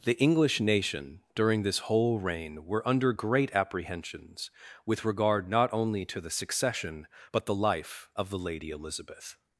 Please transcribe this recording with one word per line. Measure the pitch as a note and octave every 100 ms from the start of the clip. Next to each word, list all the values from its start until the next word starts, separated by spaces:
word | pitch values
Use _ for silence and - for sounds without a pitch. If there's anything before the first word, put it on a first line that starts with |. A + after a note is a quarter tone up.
The | - -
English | C#3 D#3+ D3 -
nation, | G#2+ G#2 F#2 D2 C#2 E2 _
during | - A2 A2
this | G2+ -
whole | - A2 A#2 A2+
reign, | F#2 E2 D#2+ D2+
were | D#2+ G#2+ B2
under | C3 B2+
great | G#2+ G#2+ C3 C3+
apprehensions | G2 F#2+ F#2 E2+ F2 - - - - - _ - - -
with | A2
regard | A2 G2+ G#2+ G#2 F#2
not | A2+ B2
only | A2 A2+ G#2 F2+
to | G2
the | E2
succession, | - - - C3 - E2+ D#2 D#2 - -
but | A2+ -
the | G2
life | G#2 E2+ - - -
of | - F#2+
the | G2
lady | F2+ D#2+ D#2+
Elizabeth. | D2+ D#2 - - - - - _